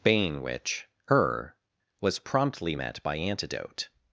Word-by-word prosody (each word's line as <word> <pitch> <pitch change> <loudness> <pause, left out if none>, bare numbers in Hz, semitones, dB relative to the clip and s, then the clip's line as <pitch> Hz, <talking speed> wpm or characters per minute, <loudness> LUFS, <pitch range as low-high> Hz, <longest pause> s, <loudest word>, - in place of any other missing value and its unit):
Bane 95 -10 +5
Which, 65 -1 -3 0.2
her, - - +4 0.5
was - - +2
promptly 135 - +1
met 70 - -5
by 75 - -1
antidote. 100 +5 -3
85 Hz, 115 wpm, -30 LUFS, 75-110 Hz, 0.5 s, Bane